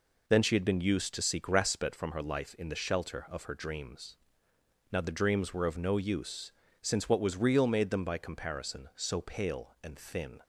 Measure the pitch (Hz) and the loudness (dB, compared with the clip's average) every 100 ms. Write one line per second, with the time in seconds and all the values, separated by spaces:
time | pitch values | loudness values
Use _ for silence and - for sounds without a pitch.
0 | _ _ _ 110 110 107 92 92 92 95 | _ _ _ 4 6 2 4 2 4 2
1 | - - - 82 - 95 95 - 76 - | 0 -2 -2 -2 2 2 2 -2 -4 -4
2 | 82 78 73 71 67 - 82 73 - 92 | -6 -4 -4 -4 -6 -10 -6 -6 0 -2
3 | 82 71 - 85 - 73 87 78 67 - | -2 -8 -8 -10 -8 -8 -6 -6 -8 -14
4 | - - _ _ _ _ _ _ _ 92 | -18 -18 _ _ _ _ _ _ _ -2
5 | 87 82 101 101 92 87 85 82 90 101 | -2 0 2 2 0 0 0 0 0 2
6 | 98 90 58 - - _ _ _ - 107 | 2 -2 -4 -10 -12 _ _ _ -2 0
7 | - 110 104 90 123 135 127 110 101 101 | 2 4 4 4 4 6 6 4 2 0
8 | 85 85 - 82 82 71 - - 67 - | -2 -4 -6 -6 -4 -4 -6 -10 -14 -8
9 | - 90 - - 95 65 62 _ 85 71 | -4 -4 -4 -4 -2 -2 -8 _ -14 -14
10 | - 90 69 57 | -8 -8 -8 -12